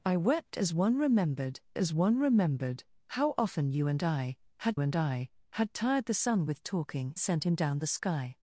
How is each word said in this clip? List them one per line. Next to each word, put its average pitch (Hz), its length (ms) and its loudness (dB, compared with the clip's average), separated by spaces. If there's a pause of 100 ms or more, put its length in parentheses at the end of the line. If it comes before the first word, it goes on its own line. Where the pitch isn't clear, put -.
I 185 140 2
wept 254 400 0
as 170 160 -2
one 202 240 2
remembered 165 640 0 (180)
as 165 160 0
one 190 260 4
remembered, 156 640 2 (240)
how 294 320 0
often 143 320 0
you 147 160 0
and 143 160 0
I 135 340 -2 (220)
Had 214 220 -2
and 143 160 0
I 135 340 -2 (220)
Had 220 220 -2
tired 262 340 0
the 220 80 -2
sun 208 320 0
with 147 160 -4
talking 147 540 -4
sent 165 260 0
him 170 120 2
down 147 240 0
the 151 60 -2
sky. 143 520 -4 (180)